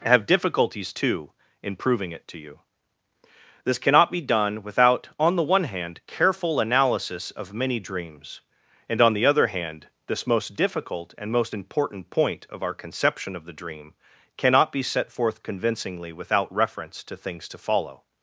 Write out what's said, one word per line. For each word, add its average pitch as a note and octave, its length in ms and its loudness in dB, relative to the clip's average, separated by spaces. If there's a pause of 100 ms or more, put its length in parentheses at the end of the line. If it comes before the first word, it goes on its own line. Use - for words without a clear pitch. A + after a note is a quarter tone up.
have A#2 220 6
difficulties, C#3 680 0
too, F#2 380 -2 (300)
in G2 140 -6
proving G2+ 360 -2
it - 180 -12
to - 80 -14
you. D2+ 220 -16 (1040)
This B2+ 140 0
cannot D3 340 6
be F3 100 -2
done G#2+ 420 0
without, B2 460 4 (100)
on E3+ 160 2
the F3 80 0
one F3 220 0
hand, F2+ 420 -8
careful E3 520 0
analysis A#2 720 0
of F#2+ 220 -10
many B2 260 -2
dreams, E2+ 640 -10 (480)
and A2+ 120 -2
on A#2 120 8
the G#2 120 0
other C#3 220 6
hand E2+ 400 -8 (200)
this - 200 -4
most A2 300 0
difficult G#2 600 -4
and G#2+ 140 -8
most A#2 240 0
important G2+ 560 -4
point A#2 400 0
of F#2+ 140 -8
our F2+ 100 -2
conception F#2+ 600 -4
of D#2+ 100 -10
the E2+ 80 -14
dream D#2 400 -12 (460)
cannot C3 340 4
be C#3 80 -2
set - 300 -4
forth A2+ 320 -2
convincingly F#2+ 680 -4
without F2+ 380 0
reference F#2+ 520 -2
to - 120 -10
things F2 340 -8
to - 100 -14
follow. E2 420 -2 (220)